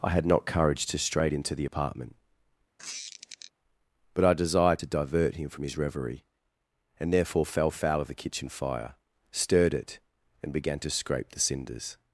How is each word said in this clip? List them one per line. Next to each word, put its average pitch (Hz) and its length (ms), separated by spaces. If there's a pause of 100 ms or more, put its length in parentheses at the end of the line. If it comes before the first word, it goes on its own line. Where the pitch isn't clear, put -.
I 87 60
had 85 160
not 85 200
courage 78 420
to - 100
straight 78 340
into 71 220
the 71 120
apartment; 62 520 (2000)
but 92 120
I 90 80
desired 87 460
to 78 100
divert 76 480
him 76 120
from 71 160
his 71 140
reverie, 67 460 (760)
and 82 140
therefore 85 320
fell 78 240
foul 78 320
of 71 60
the 71 80
kitchen - 340
fire, 64 460 (360)
stirred 87 440
it, - 240 (420)
and 76 100
began 73 280
to 76 100
scrape - 400
the - 100
cinders. - 600 (140)